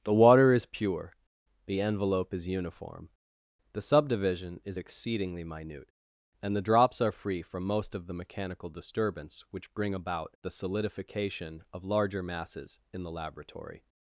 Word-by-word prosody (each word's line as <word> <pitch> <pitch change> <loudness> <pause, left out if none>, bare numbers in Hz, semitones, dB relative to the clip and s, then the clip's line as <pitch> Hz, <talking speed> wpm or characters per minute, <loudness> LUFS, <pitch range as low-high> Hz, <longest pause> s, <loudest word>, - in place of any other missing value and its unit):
The 105 - +1
water 125 +4 +11
is 120 -3 +4
pure, 100 -3 -4 0.5
the 100 0 -1
envelope 100 -3 0
is 90 -2 -6
uniform, 95 -2 -7 0.6
the 105 - -5
subdivision 100 - +2
is 95 -2 -7
exceedingly 90 -2 -5
minute, 80 -3 -12 0.5
and 100 0 -2
the 105 - +1
drops 115 +5 +5
are 110 - +4
free 95 -5 -5
from 90 +2 -8
most 105 0 -2
of 90 -4 -7
the 90 - -10
mechanical 90 0 -8
disturbance 85 -1 -5
which - - -12
bring 105 -2 -2
about 85 -3 -6
the - - -6
solidification 95 -4 -5
of 90 0 -11
larger 100 0 0
masses 85 -7 -9
in 90 -1 -8
the 85 - -9
laboratory. 80 -3 -11
95 Hz, 150 wpm, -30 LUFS, 85-105 Hz, 0.6 s, water